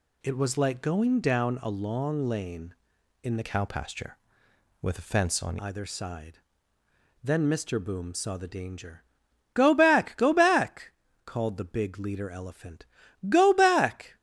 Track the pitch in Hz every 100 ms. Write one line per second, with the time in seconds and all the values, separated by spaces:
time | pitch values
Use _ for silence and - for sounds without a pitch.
0 | _ _ 135 131 135 147 139 127 151 185
1 | 240 247 147 123 120 123 113 101 104 120
2 | 143 151 131 110 90 85 85 _ _ _
3 | _ _ 127 113 110 101 98 - 67 -
4 | - - _ _ _ _ _ _ - 87
5 | - 107 90 - 90 90 101 95 98 -
6 | 92 82 78 - _ _ _ _ _ _
7 | _ _ 120 160 147 156 - 120 92 92
8 | 87 87 110 92 87 95 92 92 87 82
9 | _ _ _ _ _ - 277 294 320 294
10 | - - 254 330 349 339 113 - - _
11 | _ _ - 123 113 95 92 117 101 95
12 | 101 98 98 90 92 - 90 80 - _
13 | - _ 190 320 392 381 381 349 131 -
14 | - _